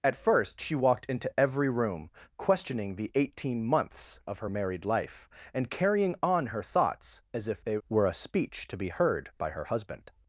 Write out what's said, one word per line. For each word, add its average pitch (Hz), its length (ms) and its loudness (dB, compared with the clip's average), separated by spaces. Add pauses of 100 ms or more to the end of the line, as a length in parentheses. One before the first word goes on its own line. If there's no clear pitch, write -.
At 135 120 2
first - 440 2
she - 140 -2
walked 127 320 4
into 127 340 -2
every 135 300 2
room, 104 400 0 (280)
questioning 113 580 0
the 104 180 -4
eighteen 135 500 0
months - 640 -2
of 101 140 -8
her 107 100 -6
married 95 380 -2
life, 101 420 -2 (260)
and 131 160 -2
carrying 196 540 2
on 175 240 2
her 110 160 -4
thoughts - 580 0 (120)
as 113 160 -4
if - 160 -4
they 107 220 -2
were 107 180 4
a 90 80 2
speech - 540 -2
to - 80 -8
be 92 140 -4
heard 107 480 0
by 78 140 -4
her 76 120 -8
husband. 92 480 -6 (180)